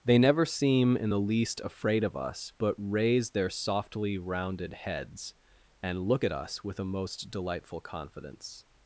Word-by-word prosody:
They 120 Hz, 0 st, +8 dB
never 145 Hz, +7 st, +7 dB
seem 130 Hz, -4 st, +4 dB
in 110 Hz, -3 st, -1 dB
the 100 Hz, -1 st, +2 dB
least 110 Hz, +3 st, +1 dB
afraid 110 Hz, +1 st, 0 dB
of 95 Hz, -9 st, -1 dB
us, 65 Hz, -1 st, -6 dB
but -, -, +1 dB
raise 110 Hz, +4 st, +2 dB
their 95 Hz, -5 st, 0 dB
softly 105 Hz, 0 st, -2 dB
rounded 90 Hz, 0 st, -4 dB
heads -, -, -7 dB, 0.5 s
and 90 Hz, 0 st, -3 dB
look -, -, +3 dB
at -, -, +3 dB
us -, -, -6 dB
with 100 Hz, -2 st, -8 dB
a 95 Hz, -, -3 dB
most 95 Hz, 0 st, -5 dB
delightful 90 Hz, -3 st, -6 dB
confidence. -, -, -12 dB
105 Hz, 165 wpm, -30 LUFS, 95-115 Hz, 0.5 s, They